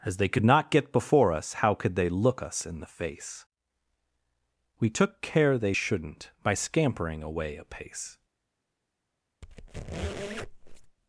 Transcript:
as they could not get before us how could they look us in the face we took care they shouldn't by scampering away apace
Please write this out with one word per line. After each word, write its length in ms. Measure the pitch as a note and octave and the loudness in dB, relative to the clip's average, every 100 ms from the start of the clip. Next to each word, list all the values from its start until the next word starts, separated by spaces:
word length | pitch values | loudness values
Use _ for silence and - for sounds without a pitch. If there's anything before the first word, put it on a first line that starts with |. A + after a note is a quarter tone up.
as 140 | - F#2 | -6 0
they 100 | G2 | 0
could 180 | - | 4
not 260 | A2 D3 - | 6 6 6
get 200 | D3 C3 | 2 4
before 400 | B2 - D3+ G#2 | 0 4 6 6
us 220 | D#2 - | 2 -4
how 220 | - A2 | 0 2
could 200 | G2+ G#2 | 2 0
they 140 | F2+ F2 | 0 0
look 320 | F2+ B2 B2 | 2 0 0
us 240 | - - | -8 -8
in 140 | - E2 | -8 -10
the 80 | - | -14
face 580 | - E2+ - - - - _ _ _ _ _ _ _ _ _ _ _ _ _ | -8 -10 -8 -16 -16 -20 _ _ _ _ _ _ _ _ _ _ _ _ _
we 100 | A2+ | -2
took 320 | - G3+ _ | 2 0 _
care 380 | - D#3+ D3 C3 | -2 2 4 4
they 160 | G2+ | 2
shouldn't 580 | F#2+ - G2+ D#2+ D#2 - _ | 0 -2 -2 -4 -12 -20 _
by 100 | G#2+ | -2
scampering 680 | G2 - D#3+ D3 - E2 D#2 | -2 0 0 0 0 -6 -6
away 360 | D#2 D#2+ D2+ D2 | -6 -6 -6 -8
apace 600 | - - - - - - _ _ _ _ _ _ _ _ _ _ _ _ - - - - - - G3+ - G3+ G#3+ - - - - - _ | -14 -16 -14 -14 -16 -18 _ _ _ _ _ _ _ _ _ _ _ _ -20 -18 -14 -14 -10 -8 -8 -8 -10 -10 -12 -14 -16 -18 -18 _